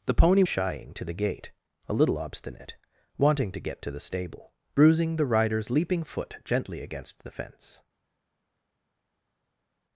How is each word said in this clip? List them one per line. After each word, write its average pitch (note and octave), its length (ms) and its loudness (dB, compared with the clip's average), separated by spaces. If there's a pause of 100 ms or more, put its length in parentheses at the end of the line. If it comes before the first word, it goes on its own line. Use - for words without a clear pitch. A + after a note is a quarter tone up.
The B2 80 0
pony F#3 300 8
shying F#2 520 -2
to F#2 100 -6
the E2+ 80 -6
gate, G2+ 380 -4 (360)
a - 60 -4
little G#2 240 2
obstinate, - 580 -10 (420)
wanting C#3 340 2
to - 80 -8
get D2 240 -8
to C#2+ 80 -4
the C#2 80 -8
stable, - 540 -8 (200)
bruising D#3+ 440 4
the D#3 80 0
rider's A2 440 0
leaping E3 340 0
foot - 400 -8
gently F#2+ 380 -4
against C#2+ 420 -10
the - 80 -14
fence. - 520 -14 (2250)